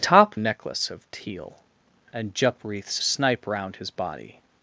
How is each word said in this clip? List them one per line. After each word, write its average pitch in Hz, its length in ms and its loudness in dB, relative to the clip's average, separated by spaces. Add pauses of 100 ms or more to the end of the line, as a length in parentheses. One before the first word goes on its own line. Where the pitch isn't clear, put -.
Top 208 320 6
a - 40 -8
necklace 107 520 -4
of 87 220 -14
teal 87 460 -12 (560)
and 107 200 -6
Jup 127 280 4
wreaths 104 400 -6
snipe 131 440 0
round 98 300 -4
his 95 140 -10
body. 73 460 -8 (260)